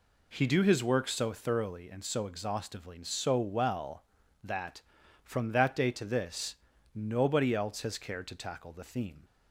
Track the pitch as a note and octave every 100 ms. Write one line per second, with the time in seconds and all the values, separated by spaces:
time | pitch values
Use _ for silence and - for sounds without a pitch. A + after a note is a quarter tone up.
0 | _ _ _ - C3 D#3 G3 D#3 A#2+ C3
1 | B2+ - A2+ G#2 - A#2 G#2 F2 F2 F#2+
2 | - A#2+ G2+ F2 G2+ G#2 - G2+ F2 F2
3 | F2 - D3 B2+ G#2+ G#2+ B2 F2+ C#2+ D#2+
4 | _ _ _ _ G2 F#2+ F2 - _ _
5 | - _ - B2+ A2+ A#2 C3 - B2+ A#2+
6 | G#2 A#2+ F2+ - - - _ _ _ G#2+
7 | G#2+ A#2 C#3 D3+ C3 A2 G#2 - A2+ -
8 | - F#2 F#2 F2+ G2 E2+ F2 E2+ F2+ B2+
9 | G2+ D2 D2 _ _